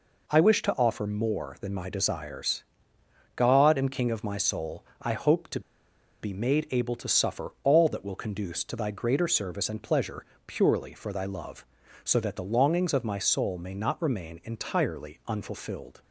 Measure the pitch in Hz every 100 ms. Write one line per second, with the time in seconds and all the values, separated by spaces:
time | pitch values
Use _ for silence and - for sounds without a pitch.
0 | _ _ _ 156 190 220 - - 120 -
1 | 104 104 113 95 69 - 95 98 90 95
2 | 92 85 76 67 - - _ _ _ _
3 | _ _ _ - 123 135 151 147 131 -
4 | 120 113 104 101 - 92 80 85 _ _
5 | 120 110 - 175 - - - _ _ _
6 | _ _ 104 95 120 151 151 123 120 120
7 | 110 - 104 - 82 _ 139 160 165 -
8 | 98 95 110 98 95 82 - 113 107 101
9 | 117 143 175 - 95 90 - 107 - 147
10 | 101 71 - _ - - 185 104 - -
11 | 110 95 98 92 - - - _ _ -
12 | - 120 104 - 95 117 143 175 180 135
13 | 113 101 - - 110 90 90 98 110 156
14 | 156 107 80 82 - 113 - - 113 76
15 | 73 80 - 107 - 101 - 90 65 -
16 | _